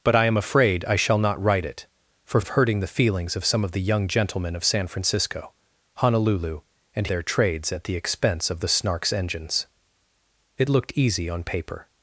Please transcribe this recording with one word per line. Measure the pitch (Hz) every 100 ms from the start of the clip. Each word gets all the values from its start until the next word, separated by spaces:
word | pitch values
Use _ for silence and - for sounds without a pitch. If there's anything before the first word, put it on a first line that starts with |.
But | -
I | 113
am | 113 110
afraid | - 139 120 90
I | -
shall | 101 - 107
not | 107 85
write | 101 98
it, | 78 - - _ _ _
for | - 117
of | -
hurting | - 117 104
the | 92
feelings | - 120 95 87 98
of |
some | - 113
of | 101
the | 95
young | 92 107 95
gentlemen | 113 104 95 87
of | 85
San | - 104 90
Francisco, | - 92 104 - - - _ _ _ _ -
Honolulu, | 127 117 107 98 82 78 _ _ _
and | - 101
Their | 90
trades | 82 - 104 80 -
at | 87
the | -
expense | 90 - - 120 85 -
of | 85
the | 92
Snark's | - 104 85 -
engines. | 107 90 82 78 - - _ _ _ _ _ _ _ _ -
It | 135
looked | 135 -
easy | - 127 92 85
on | 85
paper. | 85 90 - - - _